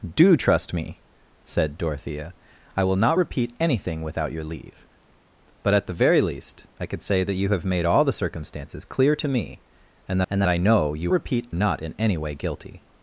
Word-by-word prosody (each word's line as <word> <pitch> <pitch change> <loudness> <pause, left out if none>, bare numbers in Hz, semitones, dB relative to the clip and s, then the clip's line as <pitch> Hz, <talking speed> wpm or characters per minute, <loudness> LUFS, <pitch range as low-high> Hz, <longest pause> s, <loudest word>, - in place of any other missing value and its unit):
"Do 175 +2 +8
trust 135 - +4
me," 85 -2 -6 0.4
said 75 -1 0
Dorothea; 75 0 -6 0.4
"I 95 - +1
will 95 0 +2
not 115 - +3
repeat 120 -9 -1
anything 100 - -1
without 80 0 -4
your 80 -1 -7
leave. 80 0 -12 0.7
But 100 - +2
at 100 0 +2
the 90 - -5
very - - +4
least, - - -6
I - - -4
could - - -8
say 95 -2 +3
that 100 - -2
you 95 +1 -1
have 95 -5 -1
made 90 -2 0
all 85 - +4
the 135 - +2
circumstances 85 -6 -3
clear 140 +3 +2
to 150 - -2
me, 130 -4 -3 0.5
and 95 0 0
and 100 0 0
that 95 - +3
I 85 - +2
know 90 -6 +3
you 80 +3 -2
repeat 125 -9 -1
not 95 -1 0
in 80 - -7
any 110 -5 +1
way 75 -1 -5
guilty. 70 - -8
95 Hz, 200 wpm, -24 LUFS, 80-115 Hz, 0.7 s, Do